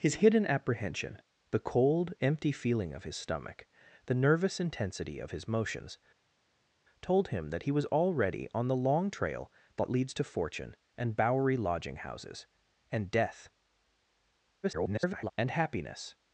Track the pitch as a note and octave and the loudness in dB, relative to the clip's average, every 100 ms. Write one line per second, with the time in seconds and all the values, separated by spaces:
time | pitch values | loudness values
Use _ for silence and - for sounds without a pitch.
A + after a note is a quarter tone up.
0 | D#3 - G#3+ A3 G3+ C#3 - A#2+ G2 - | 2 6 6 6 4 2 2 0 -2 -4
1 | - - _ _ _ - - B2 C3+ D#3+ | -8 -10 _ _ _ -2 2 4 6 4
2 | F3 - C3 D#3 D#3 C3+ A#2+ A#2 F2 C#2 | 0 0 0 2 0 0 0 0 -2 -6
3 | D#2+ - - D#2 A1+ - - _ - - | -8 -10 -6 -6 -6 -16 -20 _ -20 -20
4 | - B2+ C3+ E3 F#3+ - F3 - G2 - | -2 2 4 4 2 0 -4 -2 -4 -4
5 | D2 C2+ - D#2+ - A2+ G#2+ - - - | -8 -6 -8 -8 -2 -2 -2 -6 -10 -16
6 | _ _ _ _ _ _ _ _ _ _ | _ _ _ _ _ _ _ _ _ _
7 | - F#3 F#3+ F#2+ D#2 E2 - D3 C#3+ D3 | 2 2 2 -4 -2 -4 0 0 2 2
8 | F3+ D#3 G2 F2+ - A2+ B2 C3 B2+ D3+ | 2 2 0 0 -4 -2 0 2 2 2
9 | G3 - E2 B1 C2+ _ _ - G#2 B2+ | 0 -2 -4 -4 -10 _ _ -4 0 0
10 | C3 - D3 - D#2+ - B1 - _ - | 0 -2 -4 -2 -4 -4 -12 -14 _ -4
11 | A#2+ A2 A2+ C3 C3+ B2+ F#2+ E2+ D#2 C2 | -2 2 2 4 2 2 2 0 -4 -10
12 | C#2+ - - - - _ _ _ _ A2+ | -10 -10 -12 -14 -16 _ _ _ _ -4
13 | F#2 A2+ G2+ - - _ _ _ _ _ | 2 2 2 -2 -20 _ _ _ _ _
14 | _ _ _ _ _ _ F#3+ F3+ F#3 G3+ | _ _ _ _ _ _ -4 -2 -2 0
15 | F3+ G3+ G#2 - B2 E3 D#3+ G2+ C2 - | -2 -2 -6 -2 0 0 0 -2 -6 -10
16 | - - _ | -14 -16 _